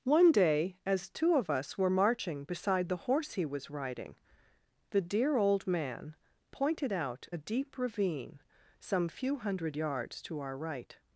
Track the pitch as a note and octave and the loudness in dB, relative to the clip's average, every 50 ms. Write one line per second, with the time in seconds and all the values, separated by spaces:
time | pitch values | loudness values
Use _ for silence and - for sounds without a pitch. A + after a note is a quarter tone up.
0 | _ B3 C#4+ E4 F4+ E4+ D4 G#3 F#3 D#3+ D3+ D3 E3 F#3+ - _ _ G3 G3 F#3 | _ 4 6 8 8 8 8 8 6 6 4 4 0 -2 -4 _ _ 0 0 0
1 | - - _ - D#4 E4+ F4 C#4 F#3+ - C#3+ C3 C#3+ - - - F#3+ F3+ F#3 F#3 | -2 -8 _ 0 2 2 4 2 2 2 -2 -2 -2 -4 -2 0 2 2 4 4
2 | G3 A3 A#3+ - - F#3 D3+ C#3+ C#3+ - F3+ - - G#3 F#3+ F#3 F3+ D#3+ F3+ F3 | 4 2 2 0 -4 -6 -6 -6 -6 -8 -8 -4 -2 0 0 0 0 -2 -4 -4
3 | - - C4 D#4 D4 - - G3+ E3 C#3 C#3 C#3 - - D3 D3 C#3 C3 B2+ A#2+ | 0 0 0 0 -2 -4 -4 -4 -2 -2 -4 -6 -8 -8 -8 -6 -4 -4 -6 -6
4 | F#2+ - - _ _ _ - _ _ _ _ _ _ _ _ _ _ _ - G3+ | -10 -12 -14 _ _ _ -20 _ _ _ _ _ _ _ _ _ _ _ -2 -2
5 | F3 F3 G3+ G#3+ B3 D4+ D4+ A#3+ G3+ G3+ G3+ G3 - F#3+ F3+ F3 D3+ C3 A#2+ - | 0 2 0 0 2 2 2 2 4 4 2 2 0 0 -2 0 -2 -4 -6 -8
6 | - D3+ D#3 _ _ _ _ _ _ _ - - C4+ D4 E4 - D4+ A3+ G3+ F3+ | -10 -12 -14 _ _ _ _ _ _ _ -6 -2 -2 -2 0 -2 -2 -2 -2 -2
7 | D3 C3 A#2+ - - - - D#3+ - - A3 B3+ C#4 _ - - B3+ A#3+ - - | -2 -4 -4 -8 -8 -8 -8 -8 -4 -4 -4 -4 -4 _ -6 -6 -6 -4 -2 0
8 | G3+ F#3 D#3+ C#3 A#2+ B2 C#3 - _ _ _ _ _ _ _ _ - - G3+ F3+ | 0 0 0 -4 -8 -10 -14 -18 _ _ _ _ _ _ _ _ -6 -2 0 0
9 | F3 E3+ - - B3+ C4 C#4+ B3 G3+ G3+ F#3+ F3+ E3+ D#3+ C#3+ D3 D#3 D3+ C#3+ B2+ | 0 0 -2 -4 -2 -2 -2 -2 -2 -4 -4 -2 -2 -4 -2 -2 -2 -2 -2 -2
10 | - - - - - - E3+ D3 C#3 C3+ C3+ C3+ D#3 D#3+ D3+ C3 G#2 _ - _ | -4 -6 -10 -14 -10 -8 -6 -6 -6 -6 -6 -6 -6 -6 -6 -8 -10 _ -20 _
11 | _ _ _ | _ _ _